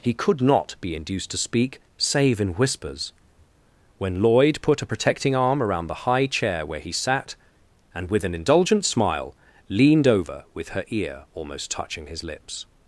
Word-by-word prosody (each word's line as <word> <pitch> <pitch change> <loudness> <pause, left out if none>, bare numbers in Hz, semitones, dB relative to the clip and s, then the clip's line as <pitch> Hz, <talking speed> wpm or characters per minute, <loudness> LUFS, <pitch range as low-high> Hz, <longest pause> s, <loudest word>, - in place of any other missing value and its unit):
He 120 - 0
could 160 - 0
not 135 +2 +3
be 85 -4 -6
induced 85 +4 -7
to - - -5
speak 120 +8 -1 0.2
save 135 -6 +3
in 105 -2 0
whispers, 130 +10 -2 0.8
when 95 0 -4
Lloyd 130 +6 +5
put 150 -2 +2
a 135 - -7
protecting 130 +4 0
arm 130 +2 +2
around 90 -5 -2
the 80 - -7
high 130 +2 +3
chair 135 - -1
where - - -8
he - - -12
sat, - - -1 0.6
and 90 +2 -8
with 105 -1 +1
an 85 -2 -3
indulgent 180 - +3
smile 105 -6 0 0.3
leaned 145 +8 +5
over 100 -8 +2
with - - -10
her - - -5
ear - - -5
almost - - -9
touching - - -7
his 80 0 -9
lips. 75 -2 -10
120 Hz, 170 wpm, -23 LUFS, 95-135 Hz, 0.8 s, Lloyd